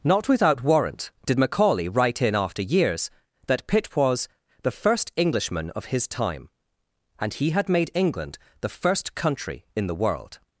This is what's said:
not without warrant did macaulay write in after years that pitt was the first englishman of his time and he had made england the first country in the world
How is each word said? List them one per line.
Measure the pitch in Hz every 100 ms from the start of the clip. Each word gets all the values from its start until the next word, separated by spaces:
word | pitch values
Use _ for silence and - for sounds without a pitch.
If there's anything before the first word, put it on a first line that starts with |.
not | 143 196 214
without | 262 175 135
warrant | 131 156 92 - - _
did | - 127
macaulay | 131 - 208 104 87
write | 107 123 120
in | 117
after | 104 95 -
years | 98 180 131 82 - _ _ _ -
that | 127 -
pitt | 214 -
was | - 135 127 - _ _ _
the | 127
first | - 202 226 -
englishman | - 175 110 - 85 80
of | -
his | - 127 -
time | - 104 73 62 _ _ _ _ _ _ _
and | 107
he | - 151
had | 175 196
made | 175 165
england | 175 185 98 73 - _ _
the | 107
first | - 175 190 -
country | - 165 139 - 65 _
in | - 95
the |
world | 85 107 85 71 - _ _